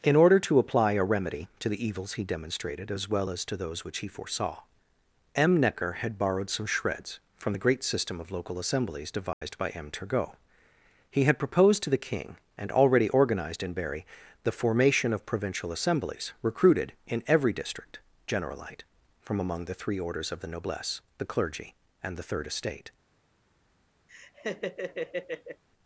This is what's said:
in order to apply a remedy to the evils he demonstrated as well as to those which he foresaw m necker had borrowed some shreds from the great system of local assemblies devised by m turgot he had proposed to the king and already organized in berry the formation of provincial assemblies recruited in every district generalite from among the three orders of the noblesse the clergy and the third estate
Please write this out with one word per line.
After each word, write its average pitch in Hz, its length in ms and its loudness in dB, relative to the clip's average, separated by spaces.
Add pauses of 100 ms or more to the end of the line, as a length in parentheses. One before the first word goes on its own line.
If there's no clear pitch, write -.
in 143 120 4
order 180 240 8
to 160 180 4
apply 113 360 4
a 101 100 2
remedy 92 440 -2 (120)
to 113 100 -2
the 107 160 -4
evils 95 280 -6
he 110 100 -6
demonstrated 85 680 -6
as 98 180 -6
well 98 220 0
as 87 160 -6
to - 120 -6
those 87 280 -6
which 78 140 -10
he 104 100 -8
foresaw - 520 -6 (720)
m 165 240 4
necker 104 360 0 (100)
had 110 160 -6
borrowed 98 320 0
some 107 160 -4
shreds - 500 -4 (220)
from 107 120 -2
the 101 80 -4
great 127 240 2
system - 380 -4
of 85 100 -12
local 90 280 -6
assemblies 87 520 -2
devised - 460 -6
by 90 140 -2
m 76 200 -10
turgot 98 460 -2 (760)
he 139 140 2
had 143 140 6
proposed 196 440 6
to - 60 -6
the 131 80 4
king - 400 -8 (220)
and 101 120 -6
already 123 380 6
organized 101 540 2
in 90 100 -4
berry 80 320 -4 (380)
the 113 100 0
formation 120 600 4
of 101 100 -6
provincial 95 480 -4
assemblies 117 680 -2
recruited 113 500 4 (140)
in 117 200 -4
every 139 280 4
district - 440 -10 (300)
generalite 73 540 -6 (400)
from 101 180 -2
among 87 240 -4
the 90 100 -6
three 101 240 -4
orders 85 320 -6
of 87 100 -8
the - 60 -10
noblesse 85 540 -8 (160)
the 104 80 -6
clergy - 500 -4 (280)
and 90 160 -8
the - 100 -12
third 76 180 -4
estate - 440 -8 (3000)